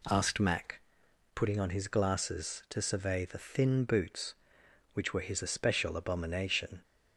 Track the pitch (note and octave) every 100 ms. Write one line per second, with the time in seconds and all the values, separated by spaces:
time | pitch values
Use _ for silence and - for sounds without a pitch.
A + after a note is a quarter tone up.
0 | - G2 - - G2 E2+ - - _ _
1 | _ _ _ - G#2+ G#2 F#2+ G2 F#2+ A2
2 | F#2+ F#2 - F2 - - - - - G2
3 | F#2+ F#2 F2+ - - - C3 C3 B2 A2
4 | E2 - - - _ _ - _ _ -
5 | - F#2+ - F#2+ E2+ - A#2+ - E2+ E2+
6 | F2+ F2 E2 F2 F#2+ - - F2+ _ _
7 | _